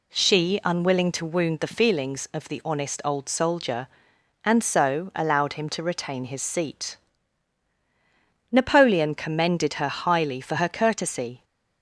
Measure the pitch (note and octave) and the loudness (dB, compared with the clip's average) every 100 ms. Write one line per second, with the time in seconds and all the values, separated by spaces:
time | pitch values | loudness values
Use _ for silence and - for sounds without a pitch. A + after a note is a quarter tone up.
0 | _ - - G3 E3+ G3 - F3 F3 F3+ | _ -2 2 4 2 0 0 0 2 2
1 | F3+ - E3 F3 E3+ D#3 D#3 - A#3 E3 | 2 -2 -4 0 0 -2 -4 2 2 2
2 | C3 C3+ - D#3 - D3 D#3 D3 C#3 - | -4 -6 -8 -10 -8 -8 -4 -4 -4 -6
3 | D3 C#3+ C3+ - E3 E3+ - A#2+ C3 _ | -4 -4 -6 -2 -2 -2 -4 -6 -8 _
4 | _ _ _ _ G#3 A#3 - F3 C#3 C#3+ | _ _ _ _ 2 2 4 2 4 0
5 | F#3+ - D#3+ D3 C#3+ - D3+ - E3 E3+ | -4 -4 0 2 2 -2 -6 -4 -4 -6
6 | - C3 B2+ C3+ - - D#3+ - - - | -6 -8 -8 -6 -4 -4 -4 -6 -12 -12
7 | _ _ _ _ _ _ _ _ _ _ | _ _ _ _ _ _ _ _ _ _
8 | _ _ _ _ _ A#3 B3 D4 C4 F3+ | _ _ _ _ _ 2 6 6 6 6
9 | D3+ D3+ - D#3 E3+ E3+ D3+ - C#3 - | 2 -2 -4 0 2 2 0 -2 -4 -2
10 | F3+ E3+ D3+ C3 - D#3 F3 - A3+ G3+ | 0 2 0 -6 -4 -2 -2 0 0 0
11 | F3 - A#2+ B2 _ _ _ _ | -4 -4 -8 -10 _ _ _ _